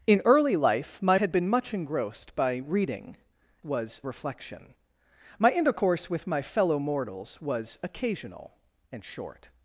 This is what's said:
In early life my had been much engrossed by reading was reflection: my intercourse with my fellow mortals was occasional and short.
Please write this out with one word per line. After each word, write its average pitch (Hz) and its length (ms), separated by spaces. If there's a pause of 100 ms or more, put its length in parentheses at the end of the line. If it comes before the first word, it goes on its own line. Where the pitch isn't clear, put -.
In 202 180
early 277 300
life 131 460
my 190 180
had 196 180
been 180 160
much 240 260
engrossed 143 600
by 131 220
reading 135 580 (480)
was 123 420
reflection: 120 680 (640)
my 226 120
intercourse 220 600
with 165 160
my 151 160
fellow 170 360
mortals 127 640
was 123 420
occasional 180 720 (380)
and 113 140
short. - 460 (140)